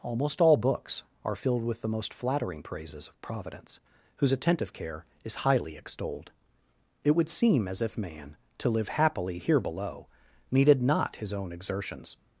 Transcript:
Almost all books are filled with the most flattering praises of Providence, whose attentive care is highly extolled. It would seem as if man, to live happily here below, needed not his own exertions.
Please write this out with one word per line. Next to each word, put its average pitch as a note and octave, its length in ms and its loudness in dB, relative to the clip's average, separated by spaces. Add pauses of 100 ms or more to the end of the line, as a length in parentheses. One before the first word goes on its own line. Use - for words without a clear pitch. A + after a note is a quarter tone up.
Almost B2 380 -2
all D#3+ 160 8
books - 460 -2 (200)
are G#2+ 120 -2
filled B2 280 0
with A2+ 180 -2
the A2+ 60 -4
most A2 260 -2
flattering A#2+ 500 -4
praises D#2 440 -8
of - 140 -14
Providence, - 580 -10 (380)
whose C3+ 140 4
attentive C3+ 420 0
care D#2+ 320 -10 (180)
is A2 120 0
highly E2 420 0
extolled. - 540 -8 (720)
It D3 80 4
would D#3+ 180 2
seem D3+ 380 4
as F#2+ 140 -4
if A2+ 160 -2
man, D#2 380 -8 (220)
to - 120 0
live A2 200 0
happily F#2 480 0
here D3 220 2
below, F2 480 -6 (420)
needed C3+ 320 6
not C#3+ 360 0
his G2+ 160 -4
own G2 180 -6
exertions. F2+ 680 -6 (240)